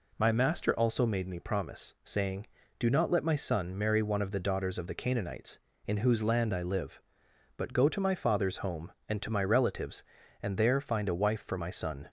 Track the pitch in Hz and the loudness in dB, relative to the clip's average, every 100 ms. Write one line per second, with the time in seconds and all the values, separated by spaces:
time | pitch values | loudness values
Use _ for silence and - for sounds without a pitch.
0 | _ - 110 113 135 175 - - 113 - | _ 0 2 4 2 0 -6 0 0 2
1 | 117 101 92 87 - 104 80 - - _ | 0 0 -2 -6 -4 -4 -4 -10 -14 _
2 | - 104 98 95 - _ _ _ 117 139 | -6 -2 -2 -4 -10 _ _ _ 2 2
3 | 160 170 160 151 - 104 87 95 107 107 | 2 2 2 0 0 0 0 -2 2 2
4 | 107 101 98 101 95 95 95 90 90 87 | 2 0 0 0 0 0 -2 -4 -6 -4
5 | 123 127 87 62 - - _ _ - 104 | -2 -2 -2 -6 -10 -12 _ _ -4 0
6 | 123 113 107 117 113 92 90 95 69 - | 2 4 4 2 2 0 0 -2 -2 -10
7 | _ _ _ _ _ - 95 - 143 196 | _ _ _ _ _ -6 -2 4 2 4
8 | 190 185 120 104 98 - 95 82 85 _ | 0 0 2 2 2 0 -4 -4 -8 _
9 | - 107 - 107 95 120 120 - 73 - | -6 -4 -2 0 4 4 2 -2 -6 -8
10 | - - - _ 101 98 113 135 - 107 | -16 -20 -20 _ -4 2 2 2 0 -2
11 | 101 87 104 110 - 92 87 - 82 69 | 0 2 2 0 -4 -4 -4 -2 -4 -6
12 | 71 | -8